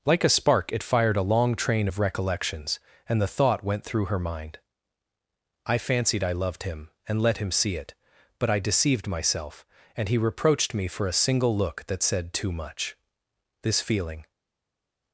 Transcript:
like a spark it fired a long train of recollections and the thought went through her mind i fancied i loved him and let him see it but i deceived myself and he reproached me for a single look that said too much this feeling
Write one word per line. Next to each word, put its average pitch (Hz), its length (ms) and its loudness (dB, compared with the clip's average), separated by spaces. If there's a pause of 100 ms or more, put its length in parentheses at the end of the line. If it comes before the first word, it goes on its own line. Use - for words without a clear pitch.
like 165 200 4
a 156 60 4
spark - 420 4
it - 100 -2
fired 113 340 2
a 98 60 2
long 113 320 2
train 110 340 0
of 95 140 -2
recollections 92 800 -2 (300)
and 113 120 2
the 98 60 2
thought 117 380 0
went 101 180 -2
through 104 220 0
her 95 140 -2
mind 80 400 -6 (1040)
i 117 120 2
fancied 117 460 0
i 90 80 0
loved 90 320 -2
him 78 260 -8 (160)
and 107 160 0
let 113 180 2
him 98 120 -2
see 95 240 0
it 73 200 -10 (440)
but 113 100 0
i 104 100 2
deceived 104 500 0
myself 82 560 -4 (320)
and 107 100 -2
he 117 100 2
reproached 117 560 2
me 95 140 -2
for - 180 -4
a 90 160 0
single 123 320 2
look 101 340 -2
that 92 140 -4
said 87 300 -2
too 95 220 -2
much - 420 -8 (680)
this 110 200 0
feeling 80 440 -4 (880)